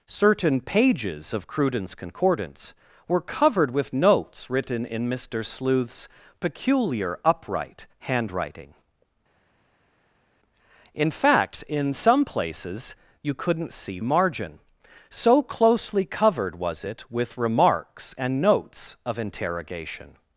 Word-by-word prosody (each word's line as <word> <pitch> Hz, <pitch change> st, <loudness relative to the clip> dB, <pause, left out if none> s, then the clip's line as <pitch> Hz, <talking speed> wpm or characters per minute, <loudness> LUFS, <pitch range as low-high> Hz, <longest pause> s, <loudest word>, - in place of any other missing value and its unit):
Certain 185 Hz, -10 st, +3 dB
pages 125 Hz, -, +1 dB
of 105 Hz, -4 st, -5 dB
Cruden's 125 Hz, -11 st, -2 dB
Concordance 95 Hz, -, -2 dB, 0.3 s
were 180 Hz, +1 st, +1 dB
covered 180 Hz, -, +3 dB
with 140 Hz, +1 st, -2 dB
notes 190 Hz, +4 st, +3 dB
written 125 Hz, -2 st, -2 dB
in 115 Hz, 0 st, -4 dB
Mister 125 Hz, -2 st, -4 dB
Sleuth's 130 Hz, +2 st, -1 dB, 0.3 s
peculiar 170 Hz, -, -1 dB
upright -, -, -1 dB
handwriting. 110 Hz, -8 st, -4 dB, 2.2 s
In 150 Hz, +1 st, +1 dB
fact 285 Hz, -, +3 dB
in 145 Hz, -2 st, -1 dB
some 240 Hz, -, +6 dB
places 90 Hz, -, -4 dB, 0.3 s
you 145 Hz, -1 st, -2 dB
couldn't 165 Hz, +1 st, -3 dB
see 95 Hz, -2 st, -5 dB
margin, 170 Hz, +10 st, 0 dB, 0.5 s
so 245 Hz, +5 st, +5 dB
closely 225 Hz, -5 st, +2 dB
covered 200 Hz, -, +1 dB
was 85 Hz, -3 st, -5 dB
it -, -, -9 dB
with 120 Hz, +1 st, -4 dB
remarks 115 Hz, -1 st, +2 dB
and 130 Hz, +1 st, -1 dB
notes 210 Hz, +1 st, +1 dB
of 120 Hz, -2 st, -5 dB
interrogation. 85 Hz, -6 st, -7 dB
130 Hz, 105 wpm, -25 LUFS, 110-185 Hz, 2.2 s, some